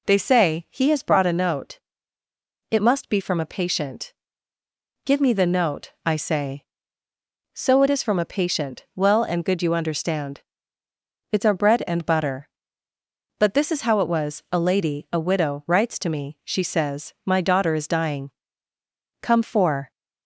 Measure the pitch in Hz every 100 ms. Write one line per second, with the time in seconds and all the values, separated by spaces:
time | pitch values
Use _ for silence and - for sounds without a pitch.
0 | - 196 - 254 180 156 - - 262 294
1 | - 202 180 170 185 143 - - _ _
2 | _ _ _ _ _ _ _ 226 214 269
3 | - 202 - 170 160 - 180 - 143 120
4 | - _ _ _ _ _ _ _ _ _
5 | - 277 277 196 175 180 165 147 - _
6 | - 156 - 156 139 139 _ _ _ _
7 | _ _ _ _ _ - - 269 269 277
8 | - 185 165 - 175 - 139 127 _ -
9 | 196 214 226 175 170 180 170 170 160 151
10 | - 156 139 139 _ _ _ _ _ _
11 | _ _ _ 208 220 190 208 233 - 170
12 | 165 160 151 135 - _ _ _ _ _
13 | _ _ _ _ 208 277 302 294 233 214
14 | 175 165 151 - _ 175 170 196 165 143
15 | - 170 160 190 151 143 - 180 240 -
16 | 170 151 139 - - - 180 165 147 143
17 | - _ - 190 180 185 175 156 147 165
18 | 160 143 139 _ _ _ _ _ _ _
19 | _ _ - 233 220 214 175 139 131 _
20 | _ _